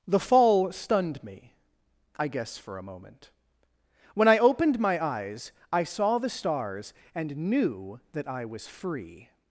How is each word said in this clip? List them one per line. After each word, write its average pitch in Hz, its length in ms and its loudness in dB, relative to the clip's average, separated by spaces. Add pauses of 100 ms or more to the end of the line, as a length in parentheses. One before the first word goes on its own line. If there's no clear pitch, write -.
"The 180 120 2
fall 214 520 4
stunned 180 520 -2
me, 98 300 -16 (640)
I 151 100 -2
guess, 131 300 -6
for 98 200 -12
a 92 60 -12
moment. 98 480 -16 (800)
When 220 140 4
I 220 100 8
opened 262 420 4
my 185 240 2
eyes, 110 480 -4 (200)
I 175 120 2
saw 208 340 0
the 240 120 -4
stars 113 640 -4 (220)
and 160 340 -4
knew 120 500 -2 (120)
that 143 160 -6
I 127 180 -6
was 110 220 -12
free. 110 640 -10 (180)